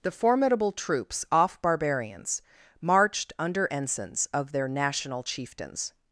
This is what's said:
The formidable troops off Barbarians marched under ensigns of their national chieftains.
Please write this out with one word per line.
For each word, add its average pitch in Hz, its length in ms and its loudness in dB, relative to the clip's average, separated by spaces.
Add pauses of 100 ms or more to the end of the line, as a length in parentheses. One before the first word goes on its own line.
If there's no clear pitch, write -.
The 180 80 -2
formidable 240 600 4
troops - 600 -4
off 165 300 4
Barbarians 143 800 -2 (400)
marched 190 560 2
under 180 320 0
ensigns 135 580 -4
of 143 260 -2
their 135 140 0
national 135 560 -2
chieftains. - 720 -8 (180)